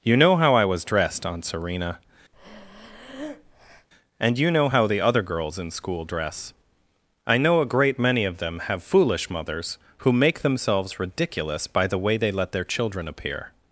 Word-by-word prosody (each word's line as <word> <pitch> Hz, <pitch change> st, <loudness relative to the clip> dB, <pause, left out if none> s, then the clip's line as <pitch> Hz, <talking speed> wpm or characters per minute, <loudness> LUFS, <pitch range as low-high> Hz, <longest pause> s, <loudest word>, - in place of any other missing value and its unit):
"You 115 Hz, +1 st, +4 dB
know 175 Hz, +6 st, +8 dB
how 155 Hz, -7 st, +5 dB
I 110 Hz, -4 st, +6 dB
was 90 Hz, -4 st, -2 dB
dressed, -, -, 0 dB
aunt 85 Hz, -1 st, -7 dB
Serena; 85 Hz, +1 st, -5 dB, 2.2 s
and 115 Hz, +2 st, +1 dB
you 160 Hz, +5 st, +3 dB
know 150 Hz, -4 st, +3 dB
how 130 Hz, -5 st, +4 dB
the 105 Hz, -1 st, 0 dB
other 120 Hz, +2 st, +3 dB
girls 80 Hz, -2 st, -5 dB
in 85 Hz, -3 st, -8 dB
school 85 Hz, 0 st, -6 dB
dress." 80 Hz, -2 st, -7 dB, 0.7 s
"I 115 Hz, -, +4 dB
know 165 Hz, +5 st, +4 dB
a -, -, +1 dB
great 135 Hz, +2 st, +2 dB
many 125 Hz, -3 st, +2 dB
of 90 Hz, -2 st, -5 dB
them 85 Hz, 0 st, -6 dB
have 95 Hz, -3 st, -4 dB
foolish 185 Hz, -, +2 dB
mothers, 80 Hz, -1 st, -6 dB, 0.2 s
who 130 Hz, -, +3 dB
make 140 Hz, +7 st, +3 dB
themselves 110 Hz, -9 st, -1 dB
ridiculous 95 Hz, -, -4 dB
by 95 Hz, -, +1 dB
the 95 Hz, -1 st, -3 dB
way 105 Hz, +3 st, +1 dB
they 110 Hz, -2 st, 0 dB
let 95 Hz, -1 st, -3 dB
their 90 Hz, -2 st, -3 dB
children 100 Hz, -7 st, -4 dB
appear. 75 Hz, -, -8 dB
100 Hz, 175 wpm, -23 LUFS, 85-130 Hz, 2.2 s, know